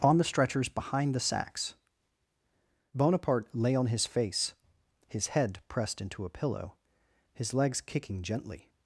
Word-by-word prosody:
On 140 +4 +8
the 170 - +6
stretchers 135 -4 +2
behind 135 +2 -1
the 125 - 0
sacks - - -1 1.2
Bonaparte 140 - +3
lay 120 +2 +2
on 130 -1 +3
his 115 -1 +2
face, 115 -6 0 0.5
his - - -1
head 95 0 +1
pressed 110 -4 -3
into 95 +1 -7
a - - -7
pillow, - - -4 0.6
his 115 0 -4
legs 135 0 +2
kicking 110 - -5
gently. 110 +5 -6
125 Hz, 140 wpm, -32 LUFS, 110-140 Hz, 1.2 s, On